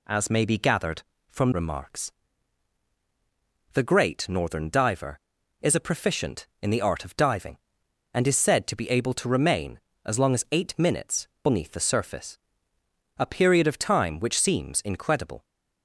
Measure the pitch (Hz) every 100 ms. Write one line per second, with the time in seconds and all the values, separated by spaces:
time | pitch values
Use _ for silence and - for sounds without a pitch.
0 | - 104 - 113 107 110 139 104 82 80
1 | _ _ _ - 127 95 82 71 - -
2 | - _ _ _ _ _ _ _ _ _
3 | _ _ _ _ _ _ _ - 120 196
4 | 104 - - 92 85 80 78 135 123 92
5 | - 76 _ _ _ _ 156 151 - 170
6 | - - 71 60 - _ 104 117 101 82
7 | 90 - 147 104 76 69 _ _ _ _
8 | _ 123 127 131 - 143 - - 113 123
9 | 127 127 120 127 160 107 69 60 _ _
10 | - 107 135 123 - 160 185 - 170 80
11 | - - - _ 151 107 73 - - 120
12 | - - - - _ _ _ _ _ _
13 | _ - 135 - 185 175 151 - - 190
14 | 90 80 95 - - 135 67 - 104 92
15 | - 147 - 60 _ _ _ _